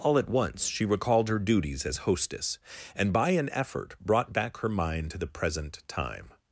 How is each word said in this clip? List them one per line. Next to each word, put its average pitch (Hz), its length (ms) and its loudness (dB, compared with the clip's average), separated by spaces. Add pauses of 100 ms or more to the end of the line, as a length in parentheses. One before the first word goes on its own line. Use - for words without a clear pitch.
All 147 140 6
at 123 100 2
once 110 380 0
she - 180 -2
recalled 110 460 4
her 110 80 2
duties 92 480 2
as - 220 -2
hostess, - 500 -2 (380)
and 101 180 0
by 123 180 2
an 156 200 2
effort - 420 -4 (100)
brought 107 300 2
back 110 240 -2
her 113 120 -2
mind 80 420 0
to 82 80 -10
the 82 100 -2
present 76 600 -4
time. 50 420 -6 (220)